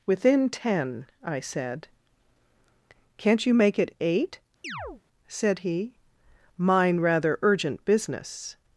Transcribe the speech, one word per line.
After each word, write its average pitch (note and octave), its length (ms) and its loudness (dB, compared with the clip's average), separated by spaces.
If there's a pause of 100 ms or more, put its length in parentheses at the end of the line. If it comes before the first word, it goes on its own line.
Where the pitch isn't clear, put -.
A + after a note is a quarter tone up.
"Within B3+ 440 4
ten," C3 560 -4 (180)
I E3 160 -4
said. B2+ 480 -8 (1300)
"Can't A3 280 0
you B3 80 2
make G#3 240 4
it - 240 -2
eight?" E3+ 380 -2 (880)
said G3 340 -2
he. F#3 340 -4 (640)
"Mine F3+ 440 4
rather E3 400 2
urgent F#3+ 440 0
business." - 720 -2 (200)